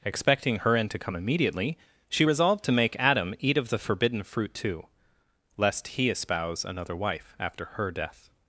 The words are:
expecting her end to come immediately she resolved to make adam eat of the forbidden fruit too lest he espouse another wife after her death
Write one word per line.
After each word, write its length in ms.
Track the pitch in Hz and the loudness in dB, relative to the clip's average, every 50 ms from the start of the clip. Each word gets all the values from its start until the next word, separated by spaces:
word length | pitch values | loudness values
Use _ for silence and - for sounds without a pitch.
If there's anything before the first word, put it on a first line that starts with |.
| _ | _
expecting 560 | 104 - - - - 139 - - 135 113 98 | -4 -6 0 4 4 2 4 2 -2 -2 2
her 160 | - 113 117 | 2 4 4
end 140 | 117 110 104 | 4 2 0
to 80 | - 95 | -4 -6
come 160 | - - 90 | -6 -6 -6
immediately 640 | 85 90 110 139 175 151 98 76 90 98 139 165 _ - _ _ _ _ _ | -4 -2 -2 0 2 2 0 0 0 -2 -4 -4 _ -14 _ _ _ _ _
she 160 | - - 156 | 0 2 4
resolved 400 | 156 151 143 170 180 208 202 - | 4 4 4 4 2 2 2 2
to 60 | - | 2
make 240 | 127 120 117 110 - | 4 4 4 2 0
adam 380 | - 123 135 139 120 85 90 101 - | 2 2 4 4 2 0 -4 -6 -2
eat 180 | - 135 143 | 0 0 2
of 120 | 147 123 117 | 0 0 0
the 80 | 120 | -4
forbidden 460 | 104 - - 107 92 120 120 120 107 95 | -4 0 -2 0 2 2 2 2 -2 -6
fruit 300 | - - 120 107 101 _ | -4 -4 -4 -4 -4 _
too 320 | - - 107 87 80 - _ _ _ _ _ _ _ _ _ _ _ _ _ _ | -6 -4 -4 -4 -6 -10 _ _ _ _ _ _ _ _ _ _ _ _ _ _
lest 320 | - 104 101 - - - - | 2 2 2 2 0 -10 -8
he 200 | - - 127 123 | -2 0 0 0
espouse 540 | 104 - - - 90 82 82 85 85 - - | 0 -2 -2 -2 -2 -2 -2 -4 -4 -6 -6
another 320 | - 92 90 85 - 87 | -8 -6 -8 -6 -6 -6
wife 400 | 87 101 104 85 80 - - - - | -4 -2 -4 -4 -4 -10 -18 -10 -6
after 260 | 92 90 - - 87 | -6 -6 -6 -8 -12
her 260 | - - - 104 95 | -10 -4 -4 -4 -4
death 380 | 85 87 80 78 - - _ _ _ _ _ | -2 -6 -6 -6 -8 -18 _ _ _ _ _